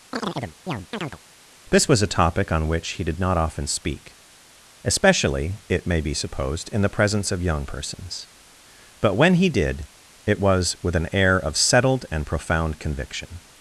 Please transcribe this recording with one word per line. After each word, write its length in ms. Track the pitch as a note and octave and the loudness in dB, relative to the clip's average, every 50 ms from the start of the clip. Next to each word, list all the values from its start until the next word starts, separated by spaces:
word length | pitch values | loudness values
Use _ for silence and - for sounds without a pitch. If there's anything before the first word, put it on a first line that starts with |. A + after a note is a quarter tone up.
| - - - A3+ A#3 G3 - - - F2+ - - - F#3 - G#2 F2+ - - G#3+ F3 C#3 - - - - - - - - - - - - | -14 -10 -8 -6 -4 -4 -4 -4 -6 -6 -10 -12 -8 -8 -8 -8 -8 -10 -8 -8 -8 -8 -10 -12 -18 -20 -20 -20 -20 -20 -20 -20 -4 0
This 180 | F#3 F#3+ - - | 2 2 4 4
was 120 | D3 G#2 | 2 2
a 60 | G#2+ | 2
topic 440 | F#2 - - E2+ E2 - F#2+ G2 - | 0 2 2 2 2 2 -2 -2 0
on 180 | E2+ D#2+ D#2+ D#2 | 0 0 0 0
which 220 | E2 E2 - - | -2 -2 -4 -6
he 140 | - - F2+ | -8 -6 -4
did 140 | E2 D#2 E2 | -4 -2 -2
not 180 | F#2+ F#2 F#2 | 0 0 2
often 300 | E2+ D#2+ D#2 - - C#2 | 2 0 -2 -4 -6 -6
speak, 500 | - - - - F2 C2+ - - - - - - - - - - - - - - - - - - | -6 -6 -6 -6 -6 -8 -8 -12 -20 -20 -20 -20 -20 -20 -20 -20 -20 -20 -20 -20 -20 -20 -8 -4
especially, 760 | - - - - F#3+ F3+ - - - C#2 C#2 C#2+ E2+ G2+ - - - | -4 -2 4 4 4 4 4 2 0 0 0 -2 -4 -6 -8 -2 -2
it 180 | F#2+ E2+ - | -2 0 0
may 140 | F2+ F2 D#2+ | 0 0 0
be 140 | C#2+ D2+ C#2+ | 0 -2 -4
supposed, 560 | - - - - - C#2 C2 D2 - - - | -4 -6 -6 -6 -4 -4 -4 -4 -6 -8 -4
in 100 | - G#2+ | 0 0
the 80 | G2 G2+ | 0 0
presence 420 | - - G#2 G#2 F#2 G#2 F#2+ - | 2 2 2 2 2 -2 -2 -2
of 120 | G#2 F2 | -4 -2
young 240 | F2+ F2+ D#2 D2 C#2 | 0 0 0 -2 -4
persons: 640 | - - C2 - - - - - F2 - - - - - - - - - - - - - - - - - - | -6 -8 -10 -10 -10 -12 -12 -12 -12 -12 -14 -14 -18 -20 -20 -20 -20 -20 -20 -20 -20 -20 -20 -20 -20 -6 0
but 140 | - G#2+ F#2+ | 0 0 4
when 200 | G#2+ D3+ F#3 F#3 | 4 6 6 6
he 140 | E3 G3 F3+ | 6 4 4
did, 400 | C3+ G#2 D#2 C2+ C2+ C#2 D2 - - - - - - - - | 4 2 2 2 0 -4 -8 -14 -16 -20 -20 -20 -20 -6 0
it 120 | G#2 G#2 F2 | 0 0 2
was 380 | G2+ G2 F#2+ F#2 F2+ - - - | 4 4 4 4 2 0 -4 -2
with 140 | - F2+ E2 | -4 -2 0
an 140 | E2+ E2 - | 0 -2 0
air 260 | - G2 F#2+ F#2 F#2 | 2 4 4 4 4
of 200 | F#2 - D2+ - | 4 2 -2 -2
settled 480 | - - - - B2 A#2+ C3 C3 B2+ - - | 0 2 4 4 4 4 4 0 0 -2 -4
and 160 | D#2 D#2 D2 | -4 -4 -4
profound 540 | - E2+ D#2 - - E2+ D#2+ E2 D#2+ D2+ - | -2 -4 -6 -2 0 0 0 0 -2 -4 -4
conviction. 640 | - E2 D2 C2+ B1 - - - - - - E2+ - - - - | -6 -6 -4 -4 -6 -8 -10 -14 -12 -12 -16 -18 -18 -20 -20 -20